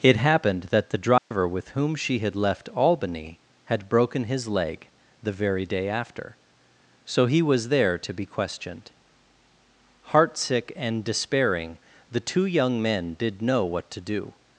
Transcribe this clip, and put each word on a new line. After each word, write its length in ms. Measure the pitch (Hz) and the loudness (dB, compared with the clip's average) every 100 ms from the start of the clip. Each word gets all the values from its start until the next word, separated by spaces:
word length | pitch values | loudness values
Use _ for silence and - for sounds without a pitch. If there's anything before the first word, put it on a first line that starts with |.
It 160 | 135 113 | 6 6
happened 520 | 147 160 107 92 - | 4 4 2 0 2
that 200 | 110 - | 0 2
the 80 | 104 | -4
driver 480 | 107 123 _ 104 90 | 2 2 _ 0 0
with 240 | 92 - | -2 -6
whom 240 | 139 147 | -4 -4
she 260 | 156 - 127 | -4 -4 -2
had 140 | 104 | -2
left 360 | 98 101 92 - | 0 -2 -2 -6
Albany 680 | - 143 165 95 82 80 82 _ _ - | 0 2 2 -2 -6 -10 -16 _ _ -4
had 240 | 113 98 | -4 2
broken 340 | 117 120 139 | 2 2 0
his 240 | 110 131 113 | -4 -4 -2
leg 400 | 98 80 82 - _ _ _ | -2 -2 -6 -16 _ _ _
the 100 | 110 | -8
very 340 | 95 101 95 92 | -2 -2 -2 -2
day 240 | 95 98 | -4 -2
after, 480 | 110 120 - - - _ _ _ _ _ _ | -4 -6 -12 -16 -20 _ _ _ _ _ _
so 220 | - - 123 | -2 2 4
he 160 | 156 | 4
was 260 | 156 131 113 | 2 0 2
there 300 | 143 101 87 | 2 2 0
to 160 | - | -6
be 100 | 95 | -8
questioned. 680 | 98 - 95 - - 92 - _ _ _ _ _ _ _ _ _ _ _ - | -6 -4 -4 -6 -12 -14 -18 _ _ _ _ _ _ _ _ _ _ _ 2
Heartsick 600 | 151 160 - - 123 - - | 4 4 0 -2 -2 -4 -6
and 280 | 120 113 | -2 -2
despairing, 760 | 107 107 - 139 123 87 82 85 _ - _ | -2 -4 -2 0 2 0 -4 -12 _ -20 _
the 120 | 120 | -6
two 240 | - 180 190 | -2 0 2
young 360 | 170 127 117 | 2 2 0
men 320 | 110 104 85 82 | 0 0 -4 -4
did 240 | 113 98 | -4 -2
know 240 | 117 131 92 | -2 0 0
what 240 | 87 - | -4 -6
to 100 | - | -14
do. 340 | 90 104 - - _ | -6 -6 -6 -16 _